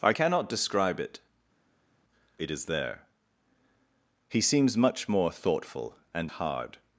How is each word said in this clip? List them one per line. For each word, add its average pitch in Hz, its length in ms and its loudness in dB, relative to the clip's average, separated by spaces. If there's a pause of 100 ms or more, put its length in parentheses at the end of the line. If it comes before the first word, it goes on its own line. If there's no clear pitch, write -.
"I 110 100 6
cannot 160 380 2
describe 98 520 0
it. - 180 -8 (1200)
it 76 120 -6
is 76 160 -6
there. 67 400 -6 (1200)
He 113 140 2
seems 135 340 4
much 120 320 2
more 92 240 2
thoughtful - 640 -4 (160)
and 82 180 -4
hard. 73 540 -6 (200)